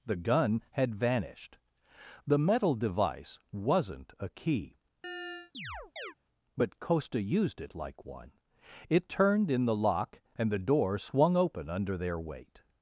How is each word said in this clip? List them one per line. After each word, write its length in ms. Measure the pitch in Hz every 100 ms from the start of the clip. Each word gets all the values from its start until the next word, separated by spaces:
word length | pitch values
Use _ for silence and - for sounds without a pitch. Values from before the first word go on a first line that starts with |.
The 120 | -
gun 480 | 92 87 139 123 113 _
had 240 | - 127
vanished. 640 | 104 120 123 78 - - - _ _ _ - - -
The 140 | - 143
metal 340 | 156 233 190
device 640 | 117 107 90 92 67 - - _
wasn't 640 | 104 104 180 101 67 65 -
a 100 | 95
key, 460 | - 165 131 69 _ _ _ - 359 359 349 349 - 1077 807 427 - 1047 - _ _ _ -
but 240 | 117 -
Costa 420 | - 165 - 120
used 380 | 101 185 196 -
it 160 | 76 85
like 300 | 69 - -
one. 260 | 64 67 _ _ _ - - -
It 220 | 160 -
turned 420 | - 196 208 190
in 140 | 127 120
the 100 | 107
lock 460 | 107 87 110 - _ -
and 120 | 113
the 100 | 101
door 380 | 92 147 95 101
swung 380 | - 131 160 180
open 340 | 180 - 76
under 280 | 90 98 92
their 200 | 90 85
weight. 440 | 80 69 64 - _ _